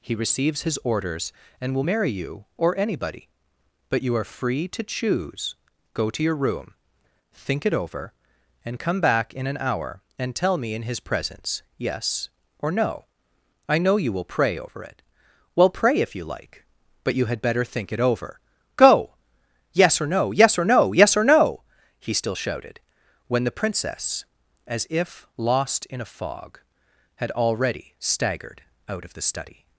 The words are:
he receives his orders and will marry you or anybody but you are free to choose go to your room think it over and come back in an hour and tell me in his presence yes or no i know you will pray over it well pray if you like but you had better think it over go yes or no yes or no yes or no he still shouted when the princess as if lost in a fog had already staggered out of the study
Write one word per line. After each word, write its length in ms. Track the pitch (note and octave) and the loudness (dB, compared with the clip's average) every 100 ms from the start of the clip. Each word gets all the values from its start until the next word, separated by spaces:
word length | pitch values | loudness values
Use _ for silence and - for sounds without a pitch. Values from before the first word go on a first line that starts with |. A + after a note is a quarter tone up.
he 120 | - | -4
receives 480 | A2 A2+ - C#3+ D3 | -4 -2 0 -2 -2
his 160 | E3 D3+ | -4 -4
orders 480 | B2 G#2+ F#2 E2 - _ - _ | -2 -2 -2 -6 -8 _ -20 _
and 140 | B2+ | -4
will 80 | C3+ | -2
marry 300 | D3 A3 F3+ | -2 -2 -2
you 340 | G2 D2 D#2+ - - | -2 -6 -10 -16 -2
or 200 | E3+ F#3+ | 0 0
anybody 520 | A3 D3+ E2+ D#2+ _ _ _ _ _ _ _ | -4 -4 -6 -8 _ _ _ _ _ _ _
but 120 | C3 | -2
you 140 | B2+ | 0
are 100 | A#2 | -2
free 440 | G2+ - B2 C3 F3+ | -4 -4 -2 -2 -4
to 140 | - | -6
choose 760 | G#3+ - A3 D#3 - - - - _ _ _ | -8 -4 0 0 -2 -8 -10 -10 _ _ _
go 160 | - A2 | -4 -4
to 120 | - | -2
your 140 | D#3 D3+ | -2 0
room 380 | C3 E2 C2+ _ _ _ _ _ _ | -2 -2 -10 _ _ _ _ _ _
think 320 | - - C#3+ | -12 -4 -2
it 80 | D#3+ | 0
over 400 | B2+ E2+ C#2+ F#2 _ _ _ _ _ | -2 -4 -8 -10 _ _ _ _ _
and 160 | A#2 A#2+ | -10 -6
come 220 | E3 F#3+ | -4 2
back 320 | E3 A2+ A2+ | 2 2 -2
in 140 | - C3 | -6 -6
an 100 | C#3+ | -4
hour 460 | C3 G2 C#2 F#2 _ - | -4 -4 -6 -10 _ -8
and 160 | B2+ | -6
tell 240 | B2 F#3 F3 | -2 0 0
me 160 | A#2 | -2
in 80 | A2 | -4
his 160 | A#2 A#2+ | -6 -8
presence 640 | - F#2+ - - - - _ _ | -4 -4 -4 -10 -10 -10 _ _
yes 500 | A2+ D#2+ - - - _ _ _ | -6 -4 -6 -6 -10 _ _ _
or 120 | D3 | -4
no 360 | F#3+ G3 - _ _ _ _ _ _ - | -2 -2 -4 _ _ _ _ _ _ -2
i 120 | D#3 | 0
know 180 | F#3 G#3 | 2 2
you 160 | C#3 | 0
will 220 | F#2+ F2 | -2 -4
pray 240 | - C3 D#2+ | 0 0 0
over 240 | - - | -10 -14
it 180 | F#2 - _ _ _ _ _ | -16 -18 _ _ _ _ _
well 160 | - F#3 | 4 4
pray 260 | - A3+ C#4+ | 6 2 2
if 180 | A#2+ | -2
you 80 | F#2+ | -4
like 420 | D#2 C2 - - _ _ _ _ | -8 -10 -12 -20 _ _ _ _
but 120 | - | -2
you 100 | B2 | 0
had 160 | A2+ A#2 | 0 0
better 240 | A#2+ A#2+ | 0 0
think 260 | A#2+ A#2+ G2 | -2 -6 -6
it 80 | G#2+ | 0
over 420 | B2+ A2 - - _ _ _ | 0 0 -4 -16 _ _ _
go 400 | - C4+ F3+ - _ _ _ _ _ _ | 8 8 8 2 _ _ _ _ _ _
yes 260 | E3+ F3+ - | 4 6 4
or 60 | |
no 280 | D3 F#3 A2+ | 0 0 0
yes 260 | B2 A3 - | 6 6 6
or 60 | |
no 280 | F3 B3 G#2+ | 4 6 6
yes 240 | A#2 G3+ G#3+ | 6 6 6
or 80 | |
no 380 | A3+ D4+ C3+ C#2 _ _ _ _ | 6 6 6 0 _ _ _ _
he 140 | - | -4
still 220 | A2 A2 | -4 -2
shouted 480 | F#2 - D2+ - - _ _ _ _ _ | -4 -6 -6 -10 -20 _ _ _ _ _
when 160 | A#2+ | -2
the 120 | B2 - | -2 -2
princess 680 | A3 - D#2+ - - - - _ _ _ - | -4 -2 -6 -6 -8 -8 -12 _ _ _ -8
as 220 | A#2 - | -6 -2
if 340 | D#3+ F3 - - - | -2 -4 -8 -18 -4
lost 480 | A2+ C3 C3+ - | 0 2 0 -6
in 160 | - B2+ | -6 -10
a 100 | A2 | -10
fog 480 | - F2 - - - _ _ _ _ _ _ | -8 -8 -8 -14 -20 _ _ _ _ _ _
had 120 | A#2 | -6
already 640 | - A#2 A2+ B2+ - - _ | 0 0 2 -2 -2 -12 _
staggered 640 | - - A2+ E2+ - - _ _ - | -6 -2 -2 -4 -10 -18 _ _ -10
out 160 | F#2 | -10
of 80 | F2 | -10
the 80 | - | -8
study 440 | - - - - _ | -6 -6 -12 -18 _